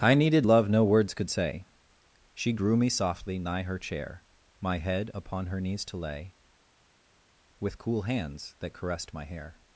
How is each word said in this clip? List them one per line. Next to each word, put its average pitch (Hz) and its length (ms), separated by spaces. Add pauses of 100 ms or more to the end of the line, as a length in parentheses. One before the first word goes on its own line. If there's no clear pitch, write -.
I 120 120
needed 151 320
love 110 240
no 110 160
words 104 280
could 92 160
say; 90 360 (680)
She - 200
grew 110 240
me 120 120
softly 92 480
nigh 90 260
her 92 140
chair, 78 460 (380)
My 92 180
head 92 320
upon 95 360
her 95 120
knees 95 260
to - 120
lay, 80 380 (1200)
With 101 200
cool 113 240
hands 90 560
that 85 160
caressed 87 360
my 76 140
hair. 78 320 (180)